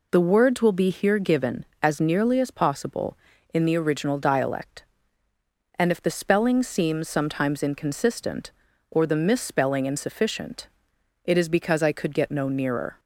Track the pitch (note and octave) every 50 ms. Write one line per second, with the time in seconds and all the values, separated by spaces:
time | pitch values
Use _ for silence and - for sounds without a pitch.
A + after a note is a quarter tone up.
0 | _ _ - F3+ F3 E3+ G3 A3 B3 C#4 B3+ - A3+ A3 F#3+ F3 F#3 F#3+ F3 -
1 | - G3+ G#3 G#3+ F#3 - D#3+ C#3 C3 A#2+ - - - _ _ _ - D3+ D3 -
2 | D#3+ D#3+ E3 G3 A3 A#3+ B3+ C4 B3+ - _ - F3 D3 C#3 - - - _ -
3 | - - - _ _ _ _ _ _ _ - E3 E3 E3 E3 E3+ D#3+ D3+ D3 -
4 | - C#3+ C#3+ C#3+ C#3 C#3+ C3+ C3+ B2 A#2+ A2 - - _ _ - _ _ _ _
5 | _ _ _ _ _ _ _ _ _ _ _ _ _ _ _ - F#3 F3 E3+ -
6 | - E3+ - - - - G3 G3+ A3+ B3 B3 B3+ B3 - - - E3+ D#3+ D#3 D#3
7 | D#3+ - - D#3+ D3 D3+ - - D3 C#3+ D3 - - C#3+ C#3+ - - C#3+ C#3+ -
8 | - A#3 - - - - D2 - - - _ _ _ _ _ _ _ _ - D#3+
9 | D#3+ D#3 D#3+ D#3 D#3+ F#3 A#3+ D#3 - - - - C3+ C#3 C#3 C3+ C3 C3+ C#3+ C#3+
10 | - - - - A3 A3+ - - - - - - - _ _ _ _ _ _ _
11 | _ _ _ _ _ - F3 F3 E3+ D#3+ D#3+ E3+ - - E3 D3+ D#3+ D3+ C#3+ -
12 | - D#3 C#3+ D#3 D3 - D3 C#3+ C3+ C3+ C3+ C3+ C3+ C3 B2 G2 C#2 - - _
13 | _